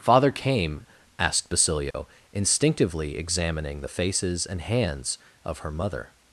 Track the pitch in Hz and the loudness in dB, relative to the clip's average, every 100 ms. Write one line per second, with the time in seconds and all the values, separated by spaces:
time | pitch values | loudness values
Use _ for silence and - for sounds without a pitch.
0 | - 127 139 - 131 131 82 73 - - | 8 6 6 2 0 0 0 -4 -12 -20
1 | _ - 85 - - - - 76 71 71 | _ -2 0 0 -2 0 2 0 -2 -6
2 | 73 - _ 101 98 - 147 151 113 80 | -10 -16 _ -4 0 2 2 4 0 0
3 | 76 71 85 90 85 78 73 73 65 - | -4 -6 -4 0 0 -2 -4 -6 -8 -2
4 | 90 - 92 87 - 92 80 120 98 69 | -2 0 -2 -2 -4 -6 -2 0 0 -2
5 | 64 - - _ - 82 78 76 101 64 | -8 -10 -12 _ -8 -8 -6 -4 -4 -4
6 | - _ _ | -10 _ _